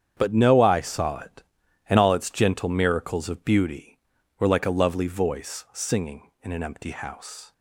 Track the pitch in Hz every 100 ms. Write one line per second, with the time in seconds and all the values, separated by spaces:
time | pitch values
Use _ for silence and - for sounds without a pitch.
0 | _ _ 104 110 120 131 110 87 - -
1 | 80 67 - - _ _ _ _ _ 98
2 | 98 90 - - 101 92 90 90 92 85
3 | - 87 78 82 - 104 87 71 - _
4 | _ _ _ _ 101 92 98 90 90 85
5 | 90 95 90 71 - - - - - 110
6 | 80 - _ _ 92 85 80 - 82 -
7 | 69 - - - - _